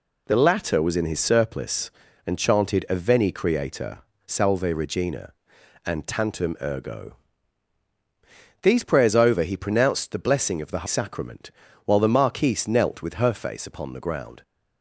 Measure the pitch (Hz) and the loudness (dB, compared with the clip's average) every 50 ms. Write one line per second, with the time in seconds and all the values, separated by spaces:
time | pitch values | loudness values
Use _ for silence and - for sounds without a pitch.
0 | _ _ _ _ _ - 107 117 139 165 185 214 - - 101 80 78 87 85 87 | _ _ _ _ _ 0 4 6 6 4 4 2 -2 0 0 2 2 2 0 0
1 | 82 82 80 - - - 117 117 110 - - 71 60 - - - - - _ _ | -2 -2 -2 -4 0 2 4 4 2 2 -4 -8 -6 -6 -6 -8 -8 -10 _ _
2 | _ _ _ _ _ - 90 - - - 110 104 104 101 101 95 - - 98 90 | _ _ _ _ _ -6 -4 -2 2 2 2 2 2 2 0 -2 0 0 -4 -2
3 | 85 107 123 123 107 92 - - - 90 80 73 71 69 - - 64 53 52 - | 2 2 2 4 2 0 0 -2 -2 0 0 0 -2 -6 -6 -8 -8 -8 -10 -14
4 | _ _ _ _ _ - - - 104 101 98 90 92 87 82 78 78 71 - 92 | _ _ _ _ _ -10 -2 0 2 2 2 0 0 -2 -2 -2 -4 -4 -2 -4
5 | 90 90 73 55 50 - _ _ _ _ _ _ _ _ _ _ _ 85 85 78 | -2 -2 -4 -8 -12 -16 _ _ _ _ _ _ _ _ _ _ _ -4 -4 -4
6 | 73 - - - 110 107 - - 90 82 82 - 69 73 69 67 62 - 55 53 | -6 -6 -4 -2 -2 -2 -2 -4 -4 -4 -4 -4 -6 -6 -6 -6 -8 -10 -12 -12
7 | 50 53 60 _ _ _ _ _ _ _ _ _ _ _ _ _ _ _ _ _ | -12 -16 -18 _ _ _ _ _ _ _ _ _ _ _ _ _ _ _ _ _
8 | _ _ _ _ _ _ - - - _ _ _ - 185 240 240 - - - 143 | _ _ _ _ _ _ -20 -20 -20 _ _ _ 2 4 4 4 2 2 4 4
9 | 123 110 104 117 117 120 117 85 80 87 98 - - 101 104 113 127 139 98 - | 6 6 6 6 6 6 4 2 0 -2 -4 -6 -4 0 2 2 2 2 0 -2
10 | - - - 95 - 117 139 139 - - 95 80 76 - - 87 85 - - 139 | -6 -6 -8 -4 0 0 0 0 0 -4 -4 -6 -6 -6 -8 -8 -6 -4 -4 -4
11 | 107 - - - 69 60 57 - - - _ _ - _ _ _ _ - 104 104 | -4 -4 -8 -8 -8 -8 -10 -18 -20 -20 _ _ -20 _ _ _ _ 2 4 4
12 | 107 110 113 135 139 120 - - 156 139 107 - - 107 110 120 104 76 - - | 4 4 4 4 2 2 0 0 0 0 0 0 -4 0 2 2 2 0 -2 -6
13 | - 82 - - 120 123 104 - - 60 53 - - - - - 78 67 64 64 | -8 -8 -2 0 0 0 0 -2 -8 -10 -8 -8 -14 -14 -10 -10 -10 -10 -10 -8
14 | - 85 80 71 60 55 58 - _ _ _ _ _ _ _ _ | -6 -6 -6 -6 -8 -12 -18 -20 _ _ _ _ _ _ _ _